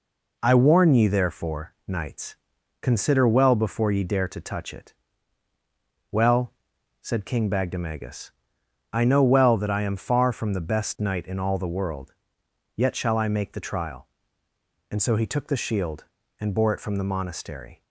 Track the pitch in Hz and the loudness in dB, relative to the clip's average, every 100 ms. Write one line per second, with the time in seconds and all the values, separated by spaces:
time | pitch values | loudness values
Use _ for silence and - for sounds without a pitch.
0 | _ _ _ _ 117 127 135 175 175 127 | _ _ _ _ 2 4 6 6 6 6
1 | 107 98 90 - 85 76 78 _ - 90 | 4 4 0 -2 -6 -6 -8 _ -8 -6
2 | 76 - - - _ _ _ _ - 113 | -6 -10 -18 -18 _ _ _ _ 0 0
3 | - 135 123 117 135 117 107 - 107 101 | 2 2 4 4 4 2 0 -2 0 0
4 | 90 98 95 92 - 90 - - - _ | 0 -2 -2 -6 -8 -8 -8 -16 -18 _
5 | _ _ _ _ _ _ _ _ _ _ | _ _ _ _ _ _ _ _ _ _
6 | _ 104 117 123 123 _ _ _ _ _ | _ 2 4 4 0 _ _ _ _ _
7 | - 113 - 120 107 98 92 90 82 76 | -4 -4 -2 -2 0 0 -2 -4 -6 -8
8 | 62 - - _ _ _ _ _ _ 113 | -10 -14 -20 _ _ _ _ _ _ 0
9 | 120 139 131 135 131 110 101 101 104 98 | 2 4 4 4 4 2 0 -2 -2 -4
10 | - 123 127 113 110 95 82 110 - - | -2 0 0 -2 -4 -4 -2 -4 -4 -4
11 | 104 92 85 95 95 95 90 87 90 71 | -4 -4 -4 -6 -2 -2 -4 -4 -4 -6
12 | 69 _ _ _ _ _ _ - 123 - | -12 _ _ _ _ _ _ -2 -2 -2
13 | 120 113 107 104 101 107 - 92 82 65 | -2 0 0 -2 -4 -8 -6 -6 -6 -10
14 | - _ _ _ _ _ _ _ _ 107 | -18 _ _ _ _ _ _ _ _ -4
15 | 127 107 110 147 - 135 - 107 87 78 | 0 0 0 -4 -4 -6 -2 -2 -2 -6
16 | _ _ _ _ 104 98 110 104 - 101 | _ _ _ _ -4 0 0 0 -4 -4
17 | 98 95 92 82 - 71 60 - _ | -2 -4 -6 -8 -12 -12 -14 -20 _